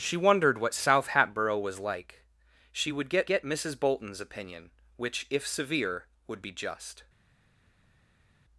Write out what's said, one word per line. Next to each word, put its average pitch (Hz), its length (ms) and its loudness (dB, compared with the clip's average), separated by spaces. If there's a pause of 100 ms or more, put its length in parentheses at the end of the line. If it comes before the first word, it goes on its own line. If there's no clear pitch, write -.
She - 160 -4
wondered 170 400 6
what 113 160 0
South 135 360 4
Hatboro' 107 500 2
was 98 180 -4
like; 95 480 -8 (460)
she - 200 -2
would 143 160 -2
get 180 220 0
get 185 220 0
Missus 147 320 -4
Bolton's 110 460 0
opinion, 90 480 -12 (260)
which, 120 340 -4
if 135 160 -2
severe, 127 600 -4 (200)
would 110 140 -8
be 98 120 -10
just. - 520 -10 (1500)